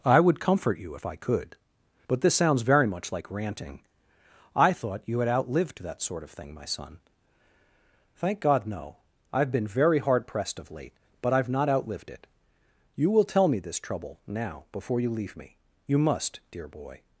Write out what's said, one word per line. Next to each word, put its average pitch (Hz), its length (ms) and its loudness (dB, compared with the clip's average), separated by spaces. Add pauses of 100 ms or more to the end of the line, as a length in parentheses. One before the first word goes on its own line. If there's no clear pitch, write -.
"I 127 140 8
would 175 200 4
comfort 156 400 2
you 78 160 -10
if 71 100 -12
I 82 100 -6
could, - 420 -2 (500)
but 127 140 0
this 175 120 4
sounds 147 300 2
very 131 240 4
much 87 240 -6
like 87 180 -6
ranting. 101 540 -8 (720)
I 170 180 6
thought 107 340 -8
you 117 120 -2
had 120 100 2
outlived 131 540 -2
that 82 180 -8
sort 82 220 -8
of 76 80 -16
thing, 73 220 -14
my 76 120 -16
son." - 340 -10 (1160)
"Thank 202 240 -2
God, 139 260 2
no. 78 320 -8 (340)
I've 135 200 0
been 113 160 0
very 143 320 4
hard 127 280 2
pressed - 320 -4
of - 120 -16
late, 71 220 -14 (280)
but 123 120 2
I've 131 160 2
not 139 200 0
outlived 113 400 -2
it." - 180 -16 (680)
'You 160 160 2
will 214 120 6
tell 190 240 4
me 123 120 2
this 85 200 -8
trouble, 82 460 -8
now, 104 460 -6
before 120 280 -4
you 120 100 -2
leave 110 280 -6
me" 67 200 -18 (300)
You 139 120 2
must, 151 400 0 (120)
dear 82 160 -10
boy." 71 340 -14 (180)